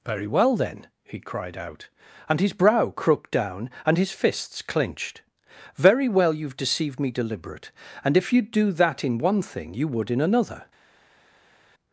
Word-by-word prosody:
"Very 105 -3 -5
well, 245 - +3
then!" - - -5 0.2
he - - -12
cried - - -9
out, - - -12 0.4
and 155 0 +1
his 200 +1 +1
brow 210 +4 +4
crooked 155 -2 0
down 105 +1 -3 0.2
and 160 +2 +3
his 190 +1 +1
fists - - -2
clenched. - - -4 0.5
"Very 245 +8 +6
well, 185 -6 +4
you've 150 -4 -8
deceived 135 +1 -1
me 135 -3 -1
deliberate, 115 -3 -7 0.3
and 140 +5 +4
if 185 +6 +1
you'd 245 -4 +4
do 215 -3 +2
that 170 -4 +1
in 120 -5 -1
one 190 - +1
thing, 80 - -11
you 145 +7 -1
would 115 -6 -4
in 120 +3 0
another. 220 +9 0
155 Hz, 165 wpm, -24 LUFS, 125-195 Hz, 0.5 s, Very